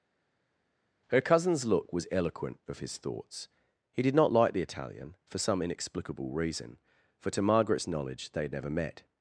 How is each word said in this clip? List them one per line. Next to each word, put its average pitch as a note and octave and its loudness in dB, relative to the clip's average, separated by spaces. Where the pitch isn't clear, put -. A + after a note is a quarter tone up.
Her B2+ 4
cousin's E3 4
look G2 2
was E2+ -2
eloquent E2 -2
of C#2+ -10
his - -8
thoughts. - -10
He - -2
did C3 2
not D3+ 6
like A#2 6
the F#2 -2
Italian, C2 -10
for - -8
some F#2+ 0
inexplicable D#2+ -6
reason, D2+ -4
for F#2+ -4
to G2 -2
Margaret's G#2+ 4
knowledge C#2+ -6
they D#2 -4
had C#2 -4
never C#2 -6
met. D#2+ -4